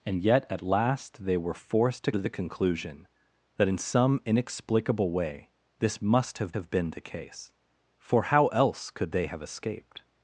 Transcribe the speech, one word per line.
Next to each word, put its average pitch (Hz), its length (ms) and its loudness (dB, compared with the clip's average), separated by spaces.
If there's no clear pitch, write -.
And 95 180 -2
yet 117 260 4
at 92 120 -6
last 101 640 -2
they 92 120 2
were 85 160 -2
forced 117 520 0
to - 60 2
to 104 60 -2
the 98 120 -4
conclusion 85 760 -4
that 98 120 4
in 95 100 0
some 131 460 2
inexplicable 110 880 0
way 82 380 -4
this 110 220 -2
must 113 360 2
have 95 180 -6
have 95 180 -6
been 85 220 0
the - 80 -10
case, - 520 -14
for - 260 2
how 147 240 4
else - 420 0
could 85 220 -4
they 90 140 0
have 78 160 -8
escaped? - 600 -10